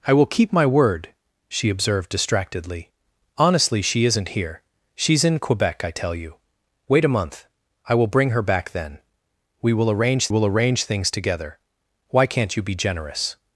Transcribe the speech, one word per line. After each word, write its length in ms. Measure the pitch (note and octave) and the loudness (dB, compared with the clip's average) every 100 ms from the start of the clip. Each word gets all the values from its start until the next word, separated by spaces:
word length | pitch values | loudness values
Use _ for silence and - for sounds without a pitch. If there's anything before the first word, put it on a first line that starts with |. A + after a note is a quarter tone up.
"I 80 | - | 4
will 120 | C#3 | 4
keep 260 | C#3+ - A3+ | 4 2 2
my 140 | F3+ | 4
word," 440 | C#3+ C#3 B2 E2+ - _ _ _ _ | 4 4 4 0 -8 _ _ _ _
she 220 | - A2 | -2 -2
observed 400 | G2 - G2 F#2 | 0 -2 -2 -2
distractedly. 840 | G2 - G#2 F#2+ F#2 E2 E2+ - _ _ _ _ - | -6 -2 -2 -2 -10 -8 -12 -12 _ _ _ _ 2
"Honestly 440 | E3 F3+ - A2 | 2 4 0 0
she 240 | F#2 A#2 | 0 2
isn't 240 | A#2+ A2 F#2 | 2 0 -4
here. 320 | A2 E2 D#2+ _ _ _ | -6 -6 -10 _ _ _
She's 280 | - - D3+ | -6 0 2
in 160 | E3 D#3+ | 2 0
Quebec, 440 | - G#2+ F#2+ - | 0 0 0 -2
I 80 | F2 | -8
tell 240 | - F2 | -6 -6
you. 200 | E2+ E2 - _ _ _ _ - | -6 -10 -16 _ _ _ _ 0
Wait 180 | C#3+ | 2
a 20 | D#3 | 4
month. 380 | A#2 E2 - _ _ _ _ - | 0 -4 -10 _ _ _ _ -2
I 80 | |
will 120 | A#2+ A2+ | 0 2
bring 240 | C3+ C3+ | 2 2
her 120 | A#2 | 0
back 280 | G2+ F#2 - | 0 -2 -2
then. 280 | F2+ D2+ D2+ _ _ _ _ _ _ | -8 -8 -14 _ _ _ _ _ _
We 100 | A#2 | -2
will 180 | A2 A2+ | 0 0
arrange 380 | G#2 A#2 C3 - | 2 0 0 0
will 180 | G#2+ G#2 | 0 2
arrange 400 | G2+ B2 B2 | 2 2 0
things 260 | - G#2 F#2+ | -2 -2 -2
together. 480 | - F#2+ E2+ D2+ - _ _ _ _ _ | -4 -4 -4 -8 -14 _ _ _ _ _
Why 180 | B2+ C3 | 2 2
can't 300 | - G#2 - | 0 -2 -2
you 60 | |
be 120 | G2 | -4
generous?" 600 | F#2 G#2 F2 D2+ - - - _ | -4 -4 -4 -8 -8 -8 -10 _